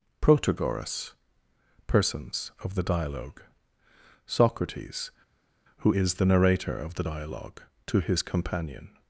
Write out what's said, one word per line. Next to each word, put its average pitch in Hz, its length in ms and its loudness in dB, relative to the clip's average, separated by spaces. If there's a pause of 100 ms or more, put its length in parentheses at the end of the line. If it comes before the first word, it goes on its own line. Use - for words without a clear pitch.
(180)
PROTAGORAS 76 920 0 (720)
PERSONS - 640 -2 (120)
OF 95 120 -6
THE 92 80 0
DIALOGUE: 73 600 -4 (800)
Socrates, - 880 0 (680)
who 104 140 4
is 92 240 2
the 95 120 2
narrator 92 500 4
of 80 180 -8
the 82 100 -4
Dialogue 78 600 -8 (240)
to 104 140 2
his 87 220 0
Companion. 85 760 -4 (140)